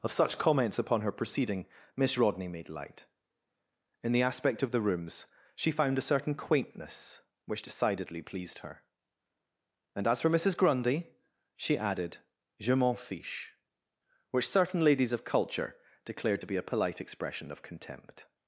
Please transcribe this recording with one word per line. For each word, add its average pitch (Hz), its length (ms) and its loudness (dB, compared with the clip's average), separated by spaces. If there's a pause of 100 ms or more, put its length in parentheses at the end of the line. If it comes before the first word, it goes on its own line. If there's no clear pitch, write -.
Of - 80 0
such - 280 2
comments 135 400 2
upon 110 220 2
her 104 100 0
proceeding 107 560 -2 (280)
Miss 131 220 2
Rodney 98 300 2
made 85 220 -10
light; 76 360 -12 (960)
in 117 120 0
the 123 100 4
aspect 127 400 0
of 120 80 -2
the 120 100 0
rooms 87 460 0 (280)
she - 140 0
found 135 260 0
a 131 120 0
certain 143 260 0
'quaintness' - 880 -2 (240)
which 104 160 -4
decidedly 92 640 -2
pleased 90 360 -8
her. 73 240 -14 (1120)
'And 101 120 0
as 120 120 4
for 165 100 2
Missus 165 260 2
Grundy,' 139 600 2 (400)
she - 220 0
added, 92 400 -2 (420)
'je 110 140 2
m'en 127 220 4
fiche? - 600 -10 (760)
which 123 180 2
certain 175 340 2
ladies 131 300 6
of 117 100 -4
culture - 540 0 (260)
declared 107 380 0
to 92 80 -8
be 98 80 -2
a 92 160 -4
polite 98 300 0
expression - 500 -8
of - 120 -10
contempt. - 640 -12 (220)